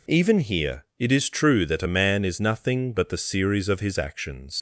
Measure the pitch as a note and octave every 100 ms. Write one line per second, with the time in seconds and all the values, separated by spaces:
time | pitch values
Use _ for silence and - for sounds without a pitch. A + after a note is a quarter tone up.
0 | - E3 F3+ G#3+ A2 F2+ D2 C2 _ _
1 | B2 C3+ - - D#3 A#2+ D#2 D#2+ F2 F2+
2 | G2 G2+ F#2+ E2 G#2+ A2 - B2+ B2+ A2+
3 | A2 F#2 - F#2+ F#2+ G2+ F#2+ F#2+ G2+ F#2
4 | C#2+ - - C2 C2+ -